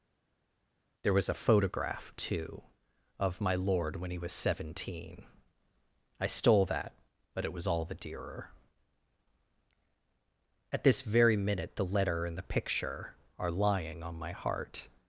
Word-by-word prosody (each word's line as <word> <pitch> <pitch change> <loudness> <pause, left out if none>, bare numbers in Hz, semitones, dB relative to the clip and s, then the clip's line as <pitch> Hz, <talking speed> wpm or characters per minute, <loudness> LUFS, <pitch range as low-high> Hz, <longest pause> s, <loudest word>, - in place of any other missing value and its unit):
There 100 - +2
was 95 -1 +4
a - - 0
photograph, 105 -5 +1
too, 80 -1 -3 0.6
of 95 0 -2
my 95 -2 +1
lord 90 -4 -1
when 90 -1 -6
he 90 - -5
was 85 0 +2
seventeen. 85 +1 +1 0.9
I - - 0
stole 105 -4 +6
that, 95 - -5 0.4
but - - -4
it 80 - -5
was 85 -1 -3
all 85 -1 0
the - - -9
dearer. - - -9 2.2
At - - -4
this 130 -1 +8
very 115 -1 +5
minute, 100 -1 -3
the 100 - 0
letter 90 -3 0
and 85 +1 -6
the - - -6
picture - - -3 0.2
are 90 -1 -2
lying 90 -3 -1
on 85 0 -8
my 85 +1 -7
heart. 65 - -5
90 Hz, 140 wpm, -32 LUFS, 85-100 Hz, 2.2 s, this